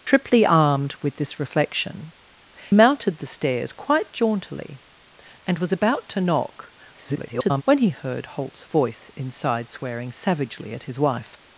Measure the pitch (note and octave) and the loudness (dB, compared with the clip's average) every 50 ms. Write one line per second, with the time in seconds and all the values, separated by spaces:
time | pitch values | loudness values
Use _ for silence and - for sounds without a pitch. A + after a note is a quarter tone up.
0 | _ - - C4 - - B3+ A#3 G#3 - E3+ D#3+ D#3 D3 C#3+ C#3 C#3 C#3 - - | _ 4 2 2 4 4 4 4 6 6 6 4 6 4 2 2 0 -4 -6 -4
1 | - C#3+ - - D3 - - - C#3+ - - D#3 D3 - - - - - - - | -4 -4 -4 -4 -6 -6 -6 -8 -10 -2 0 0 0 0 -2 -6 -6 -6 -8 -14
2 | D#3+ D#3+ - - - - - - - - - - - - G3+ G#3 A3 B3 C#4+ C#4 | -16 -16 -18 -20 -20 -20 -20 -20 -20 -20 -20 -20 -2 4 6 8 8 8 6 2
3 | - G3+ D#3+ - D3 C3 - - - C#3 B2+ A#2+ - - - - - - D4 D#4+ | -2 -4 -2 -2 -10 -10 -6 -2 0 0 0 0 -4 -6 -8 -10 -2 0 0 0
4 | G#4+ - - - A#3 A3 G#3+ G3 - - C#3 C#3 - - C#3 C3 - - - - | 0 -4 -2 0 2 2 2 0 -4 -6 -10 -10 -10 -12 -14 -18 -20 -20 -20 -20
5 | - - - - - - - - - - F3+ D#3 F3+ D#3+ F#3+ - G#3 G#3+ C4+ - | -20 -20 -20 -20 -20 -20 -20 -10 -2 -2 -2 -2 0 -2 0 2 2 2 2 0
6 | - - - G3+ F#3 F3 E3 C3+ - - - - - - - - - - - - | -4 -4 -2 0 2 2 2 2 0 -2 -10 -18 -20 -20 -20 -20 -20 -20 -20 -16
7 | - - C#3 - - - - A#3+ - - C#3 C#3 - - C#4+ C#4 B3 F#3+ C3 - | -6 -6 -6 -6 -6 -6 -6 -2 0 2 0 2 4 4 4 6 4 2 2 -2
8 | - C3+ B2 B2 - - - - C3+ C3 - - - - - D#3+ C3 A#2 A2 - | -6 -6 -6 -6 -8 -8 -6 -6 -6 -6 -8 -14 -12 0 2 2 2 2 -2 -8
9 | - - - - C3+ C3 - - - C#3 A#2+ A#2 A#2 - - - C#3 B2+ A#2+ A#2 | -16 -16 -12 -10 -10 -10 -8 -4 -2 -2 -2 -2 -4 -8 -10 -10 -8 -8 -6 -6
10 | B2 B2 B2 - - - F3 C#3+ C#3 A2+ - - - G#2+ A2+ - - - B2 B2+ | -8 -10 -10 -4 -2 -2 0 0 -2 -6 -6 -12 -10 -10 -10 -10 -10 -10 -2 0
11 | D3 C#3+ B2 A#2 G#2+ - - - - - - | 0 0 0 -2 -8 -12 -20 -20 -20 -20 -20